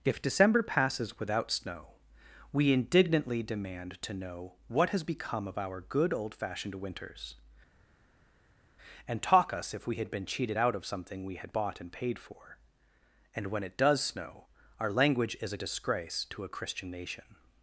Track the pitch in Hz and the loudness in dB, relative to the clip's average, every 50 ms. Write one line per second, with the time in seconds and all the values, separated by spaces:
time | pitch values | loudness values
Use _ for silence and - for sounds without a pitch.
0 | _ 135 117 - - 135 - - 190 220 214 233 226 - - 143 135 131 - - | _ 0 0 0 -4 -4 6 8 8 8 8 4 2 4 2 2 4 2 2 -2
1 | 117 104 - - 110 104 104 113 - - - - - 95 87 80 76 - - _ | -4 -4 -4 -6 -2 0 0 0 0 0 -4 -6 -4 -8 -10 -10 -12 -18 -20 _
2 | _ - - - - - - - - - - 143 147 139 135 127 117 113 - 180 | _ -20 -20 -20 -20 -20 -20 -20 -16 -2 2 4 6 6 6 4 4 6 6 6
3 | 185 165 156 151 - 123 120 117 110 - 113 104 98 95 90 90 90 92 92 - | 8 8 4 2 2 0 -2 -2 0 -2 -2 -4 -2 -4 -6 -8 -8 -10 -10 -10
4 | - - 104 95 95 90 87 87 90 92 - _ - - 117 135 170 175 - 185 | -8 -6 -6 -6 -6 -6 -8 -10 -12 -12 -14 _ -14 -2 2 2 2 4 2 -4
5 | 151 - 156 - - - - 110 101 98 - 104 98 95 92 92 87 - - 139 | -2 -4 -6 -6 -4 -4 -2 -2 -2 -2 -4 -4 -4 -4 -6 -8 -10 -2 2 2
6 | 160 175 - 113 107 110 - - 110 95 90 - - 104 95 95 95 95 90 - | 2 2 0 -2 -4 -6 -6 -6 -6 -6 -6 -6 -6 -6 -6 -6 -6 -6 -6 -8
7 | 95 92 - - - - - - - - - - - _ _ _ - _ _ _ | -12 -12 -12 -14 -14 -14 -14 -18 -20 -20 -20 -20 -20 _ _ _ -20 _ _ _
8 | _ _ _ _ _ _ _ _ _ _ _ _ _ _ _ - - - - - | _ _ _ _ _ _ _ _ _ _ _ _ _ _ _ -20 -20 -20 -20 -16
9 | - - 120 110 - - 190 180 175 - - 87 - - - 101 - 120 113 98 | -8 -6 -6 -4 4 6 6 6 6 4 -4 -6 -6 -6 -8 -6 -4 -4 -2 -2
10 | 110 98 - 101 92 - - - 131 107 104 107 117 123 107 95 87 - 101 92 | -4 -4 -4 -6 -4 -4 -2 -2 0 0 2 4 4 4 2 0 -4 -6 -6 -6
11 | 87 - 98 95 95 95 92 82 - 82 - 110 107 98 85 - 90 87 - - | -6 -8 -8 -8 -6 -8 -8 -8 -10 -2 -2 0 0 0 -4 -8 -12 -12 -8 -4
12 | 123 123 113 - - - - - - - - _ - _ _ _ _ _ _ _ | -2 -2 -2 -4 -8 -18 -18 -18 -18 -20 -20 _ -20 _ _ _ _ _ _ _
13 | _ _ _ _ _ _ _ 113 104 95 104 104 98 92 - - 131 143 147 131 | _ _ _ _ _ _ _ -6 -4 -2 -4 -4 -4 -6 0 4 4 4 4 4
14 | - - - 120 85 67 - - - _ _ _ - - - - 113 107 98 120 | 0 -4 -6 -8 -10 -10 -12 -16 -20 _ _ _ -20 -20 -6 -4 -2 0 4 4
15 | 139 147 139 120 117 107 - - 113 95 101 92 98 - - - - - 113 95 | 6 6 6 4 2 0 -2 -6 -4 -4 -4 -4 -6 -6 -6 -4 -2 -2 -2 -2
16 | 85 82 - - - - - - 98 92 - - 95 - - - 95 90 90 90 | -2 -6 -8 -8 -8 -8 -8 -10 -8 -8 -8 -8 -8 -8 -8 -8 -8 -8 -8 -8
17 | 90 - - - - _ - _ _ _ _ _ | -8 -10 -10 -12 -14 _ -20 _ _ _ _ _